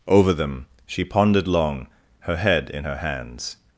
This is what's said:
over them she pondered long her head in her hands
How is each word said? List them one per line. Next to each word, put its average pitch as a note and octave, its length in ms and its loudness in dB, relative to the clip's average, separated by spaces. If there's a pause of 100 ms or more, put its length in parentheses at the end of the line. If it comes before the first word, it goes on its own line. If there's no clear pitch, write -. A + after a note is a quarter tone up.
over F#2+ 260 6
them C#2 320 -4 (200)
she - 180 -6
pondered G2+ 440 2
long D2+ 400 -2 (340)
her E2+ 160 -4
head E2+ 340 0
in C#2+ 140 -10
her C#2+ 160 -8
hands C2 640 -10 (200)